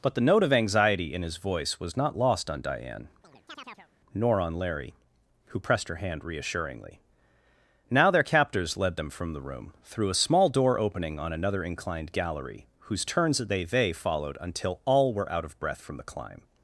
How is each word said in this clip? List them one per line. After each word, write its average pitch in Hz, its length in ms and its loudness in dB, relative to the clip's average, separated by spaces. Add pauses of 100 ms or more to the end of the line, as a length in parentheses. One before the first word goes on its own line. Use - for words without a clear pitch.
But - 140 -2
the 123 60 2
note 175 200 6
of 160 100 4
anxiety 104 600 4
in 87 80 -4
his 82 160 -4
voice 87 420 -2
was 85 160 -6
not 139 220 -2
lost 113 320 2
on 73 100 -4
Diane, 62 500 -8 (1080)
nor 107 260 4
on 82 140 -2
Larry, 85 400 -4 (520)
who - 120 -6
pressed - 300 0
her 82 60 -6
hand 82 280 -6
reassuringly. 71 760 -6 (920)
Now 147 200 6
their 175 140 4
captors 107 540 2
led 92 180 0
them 76 140 -6
from 82 240 -8
the 71 80 -8
room 65 320 -12 (100)
through 104 260 -2
a 90 60 0
small 175 340 4
door 127 300 2
opening 85 400 -2
on 82 120 -6
another 92 320 -2
inclined 82 480 -6
gallery, 73 560 -4 (180)
whose 98 200 -4
turns 165 320 2
they 101 260 0
they 107 280 2
followed 76 500 -4
until 90 440 -4
all 135 280 4
were 101 180 -2
out 85 140 -2
of - 140 -16
breath 76 220 -4
from 71 160 -12
the 60 60 -14
climb. 50 400 -14 (220)